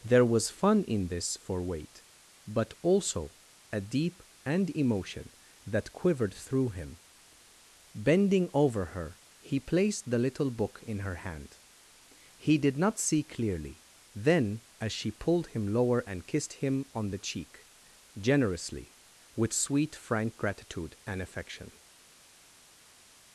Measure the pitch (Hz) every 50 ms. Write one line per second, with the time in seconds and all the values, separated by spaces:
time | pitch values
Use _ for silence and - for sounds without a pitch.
0 | - 113 123 123 123 117 117 113 - - - - - 196 214 208 - - 113 104
1 | 92 87 87 87 - - - - - - 95 90 90 90 87 78 73 - - -
2 | - - - - - - - - - - 107 113 110 - - - - 170 185 202
3 | - - - - 76 71 - - - - - - - - - 107 98 107 120 135
4 | 160 175 175 - - - - - - 131 151 185 202 160 147 156 143 123 110 98
5 | 87 - - - 73 - - - - - - - - 101 101 104 - - - -
6 | - 180 170 127 117 95 - - - - 131 131 131 120 92 87 78 69 64 -
7 | - - - - - - - - - - - - - - - - - - - 113
8 | 104 139 156 190 202 196 196 190 180 165 - 139 151 139 113 104 90 80 - 92
9 | 82 76 - - - - - - - - 139 135 - - 160 175 196 214 196 -
10 | - 120 120 117 120 135 127 - 151 135 120 110 104 95 - - - 113 110 98
11 | 98 98 90 82 - 95 82 76 69 - - - - - - - - - - -
12 | - - - - - - - - - 143 156 147 135 143 131 143 175 214 220 -
13 | - - 160 151 139 - - - 117 107 92 80 73 69 - - - - - -
14 | - - - 101 107 143 175 170 120 101 104 113 - - - - 110 107 - -
15 | - 113 - - - 160 170 175 160 - - 117 104 98 104 120 123 123 123 120
16 | - - 98 90 - - - 151 - - - - - 135 135 135 135 - - 117
17 | 107 98 95 95 - - - - - - - - - - - - - - - -
18 | - - - 104 98 123 139 143 127 101 90 87 - - - 69 - - - -
19 | - - - - - - - - 113 110 - - - - 139 143 156 156 - -
20 | - - 120 107 107 113 - - - 104 98 - - - - 98 82 80 - -
21 | - - 98 92 90 - - 92 85 - - - 90 - - - - - - -
22 | - - - - - - - - - - - - - - - - - - - -
23 | - - - - - -